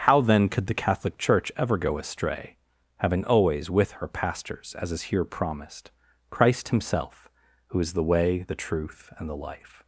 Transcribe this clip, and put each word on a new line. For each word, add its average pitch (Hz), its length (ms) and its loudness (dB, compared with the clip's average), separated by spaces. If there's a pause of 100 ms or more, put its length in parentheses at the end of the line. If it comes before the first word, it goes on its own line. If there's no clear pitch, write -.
How 143 140 6
then 107 300 6
could 95 160 -2
the - 160 -4
Catholic - 380 -2
Church - 360 2
ever 123 220 0
go 76 220 -2
astray; - 560 -6 (420)
having 92 260 0
always 85 460 2
with 95 220 2 (100)
her - 60 -6
pastors, - 720 -8
as 87 120 -6
is - 180 -6
here 95 140 2
promised, 76 680 -6 (400)
Christ - 380 2
himself, - 600 -2 (380)
who 92 120 -2
is 85 140 -2
the 82 160 0
way, 87 380 2
the - 80 -6
truth, - 640 -8
and 78 100 -8
the 76 60 -6
life. 73 400 -14 (140)